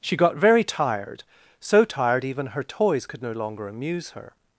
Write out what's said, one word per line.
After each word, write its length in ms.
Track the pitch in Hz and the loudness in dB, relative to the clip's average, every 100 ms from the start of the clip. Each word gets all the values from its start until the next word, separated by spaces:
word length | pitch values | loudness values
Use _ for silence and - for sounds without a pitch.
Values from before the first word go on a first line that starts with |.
She 160 | - 170 | -4 2
got 180 | 170 | 2
very 280 | 147 208 233 | 6 6 6
tired, 600 | - - 139 104 98 - - _ _ _ | 2 -2 -2 -2 -6 -14 -18 _ _ _
so 260 | - 208 | 4 4
tired 400 | 226 143 120 127 | 4 2 2 2
even 220 | 131 131 131 | 0 -6 -6
her 160 | 143 | -6
toys 420 | 127 - 214 139 | -8 -2 0 0
could 180 | - 117 | -4 -10
no 100 | 120 | -8
longer 360 | 113 107 107 101 | -6 -6 -6 -10
amuse 440 | 110 147 175 - | -8 -6 -6 -8
her. 200 | 104 107 _ _ | -16 -18 _ _